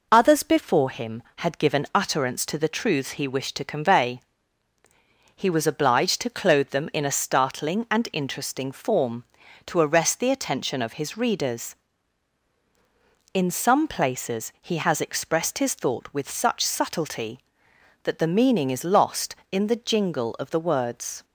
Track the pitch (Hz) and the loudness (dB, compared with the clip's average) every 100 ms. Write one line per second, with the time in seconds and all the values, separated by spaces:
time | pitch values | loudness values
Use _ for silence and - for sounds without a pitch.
0 | _ 226 247 302 - 320 - 170 131 - | _ 6 8 4 4 0 4 2 2 -2
1 | 113 113 - - 170 - - 143 143 202 | -8 -10 -14 -4 -4 0 2 2 2 0
2 | 190 156 127 127 - 156 151 - - 143 | 0 -2 -2 -4 -6 -2 -2 -2 0 0
3 | 127 - 139 131 - - 143 147 151 180 | -2 -6 -4 -4 -6 -8 -8 -2 4 4
4 | 123 127 _ _ _ _ _ _ _ _ | 2 -6 _ _ _ _ _ _ _ _
5 | _ _ _ _ 196 160 151 139 139 120 | _ _ _ _ 0 2 0 2 4 4
6 | 185 - 240 - 185 147 135 135 156 160 | 2 -2 -6 0 4 4 2 -4 -4 -4
7 | 143 - - 143 131 - 151 196 226 220 | -2 -4 0 2 0 -2 -4 -4 -2 -2
8 | 226 160 139 - - - 131 - - 202 | -2 -6 -6 -6 -8 -6 -8 -6 -2 0
9 | 127 117 - _ - - - 175 151 165 | 0 -4 -12 _ -20 -20 -4 0 4 4
10 | 156 - 247 269 - 135 - 143 113 - | 2 0 -2 -2 -2 -4 -4 -4 -6 -6
11 | 151 214 240 185 139 117 - - _ _ | -8 -4 -2 0 -2 -4 -10 -16 _ _
12 | _ _ _ _ _ _ _ _ _ _ | _ _ _ _ _ _ _ _ _ _
13 | _ _ _ 185 180 - - 269 311 - | _ _ _ -2 0 0 2 2 2 0
14 | 139 127 - 117 - _ - 170 165 151 | -2 -2 -6 -8 -8 _ -6 -2 0 0
15 | - - - 160 - - 269 - 151 113 | -2 -6 -2 -2 -2 -2 -4 0 -2 -2
16 | - 143 135 - 240 - - - 294 - | -6 -8 -8 -2 -2 0 -4 -2 -2 -2
17 | 151 - 110 131 _ _ _ _ _ _ | -6 -6 -8 -10 _ _ _ _ _ _
18 | - 156 160 185 262 220 135 127 170 196 | -6 -2 2 4 4 4 0 -2 2 4
19 | 131 - - - _ 196 208 233 - 220 | 4 0 -8 -10 _ -2 0 -2 0 0
20 | 190 135 113 - 135 165 170 139 123 117 | 0 -2 -4 -6 -4 -2 0 0 0 -6
21 | - - _ | -10 -12 _